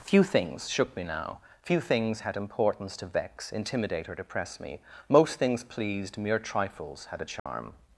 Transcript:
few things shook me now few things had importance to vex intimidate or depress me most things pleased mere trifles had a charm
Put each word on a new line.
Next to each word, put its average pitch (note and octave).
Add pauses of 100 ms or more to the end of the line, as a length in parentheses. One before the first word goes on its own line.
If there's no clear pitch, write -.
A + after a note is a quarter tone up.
few G3
things F2+
shook -
me F#2
now D#2 (260)
few F3
things A2+
had G#2
importance G2+
to -
vex -
intimidate G2+
or F2
depress F2+
me D2 (300)
most D#3
things B2
pleased G2+
mere G#2+
trifles F#2
had -
a -
charm A#1 (240)